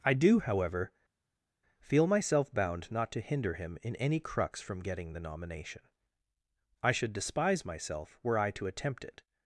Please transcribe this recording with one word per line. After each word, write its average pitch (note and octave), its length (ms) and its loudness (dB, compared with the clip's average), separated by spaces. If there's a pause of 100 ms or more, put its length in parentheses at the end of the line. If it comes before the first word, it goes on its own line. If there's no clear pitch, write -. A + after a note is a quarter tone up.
I C#3+ 100 6
do, F3+ 260 8
however, F#2 520 0 (880)
feel D#3 280 4
myself F3+ 460 2
bound F2 380 -2
not A2+ 200 -2
to A#2 100 -4
hinder A2+ 320 -2
him E2+ 300 -8
in A2+ 140 -4
any D3+ 220 0
crux - 400 -2
from F#2 220 -8
getting E2+ 320 -6
the E2 60 -8
nomination. E2 640 -10 (1000)
I B2 80 4
should A#2 220 -2
despise D#3+ 520 0
myself D#2+ 580 -8
were A#2 160 2
I G#2 120 2
to G2+ 160 -6
attempt - 380 -6
it. - 180 -16 (240)